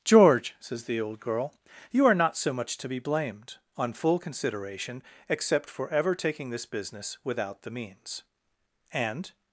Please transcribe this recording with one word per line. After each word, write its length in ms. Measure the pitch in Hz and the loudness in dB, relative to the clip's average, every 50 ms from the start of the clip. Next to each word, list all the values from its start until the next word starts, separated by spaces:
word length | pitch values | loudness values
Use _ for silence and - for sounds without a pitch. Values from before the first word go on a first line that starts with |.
| _ | _
"George," 520 | - 220 220 202 165 131 117 - - - _ | 8 10 10 10 10 8 6 0 -8 -14 _
says 240 | - - 127 117 117 | -14 -12 -12 -10 -6
the 160 | - 120 113 | -4 -2 -2
old 180 | 110 107 110 110 | -2 -4 -6 -8
girl, 340 | - 120 110 113 131 151 _ _ _ _ - - - - | -4 -4 -2 -2 -4 -6 _ _ _ _ -20 -20 -16 -2
"you 140 | - 254 285 | 2 4 6
are 100 | 247 208 | 6 6
not 220 | 175 165 156 - | 4 2 0 0
so 160 | - - 156 131 | -2 -4 -2 -2
much 240 | 123 117 - - | -2 -4 -6 -6
to 100 | - - | -8 -8
be 140 | 127 131 127 | -6 -6 -6
blamed, 560 | 120 143 147 156 156 123 101 104 117 - - _ _ _ _ | -2 -2 -2 -2 -2 -4 -8 -10 -16 -20 -20 _ _ _ _
on 160 | - 131 120 117 | -4 -4 -4 -4
full 240 | - - 160 170 | 0 2 2 2
consideration, 880 | 175 - 175 - - - 127 107 104 98 98 98 95 - - 123 131 _ - - - - | 2 -2 -8 -8 -4 -4 -4 -4 -4 -8 -8 -8 -10 -10 -10 -10 -14 _ -20 -20 -20 -6
except 420 | - 165 - - - 160 143 - - | -4 -4 -4 0 0 0 0 0 -4
for 200 | - - 131 - | -8 -8 -6 -2
ever 260 | 160 147 156 185 180 | 0 0 0 0 -2
taking 360 | - - 165 151 - 143 123 | -2 -2 -4 -4 -4 -8 -8
this 140 | 117 120 - | -8 -8 -8
business 520 | _ - 107 95 - - 101 101 - - - _ | _ -8 -8 -8 -10 -12 -12 -12 -14 -14 -8 _
without 380 | 127 120 113 104 98 101 _ - | -4 -4 -4 -4 -6 -8 _ -14
the 80 | 117 | -12
means." 520 | 117 123 117 98 95 _ _ - - - _ _ _ _ _ _ _ _ _ _ _ _ _ _ - | -10 -10 -12 -12 -14 _ _ -16 -16 -16 _ _ _ _ _ _ _ _ _ _ _ _ _ _ -6
"And 400 | 143 120 110 110 147 190 - _ _ _ _ | -4 -4 -4 -4 -8 -10 -12 _ _ _ _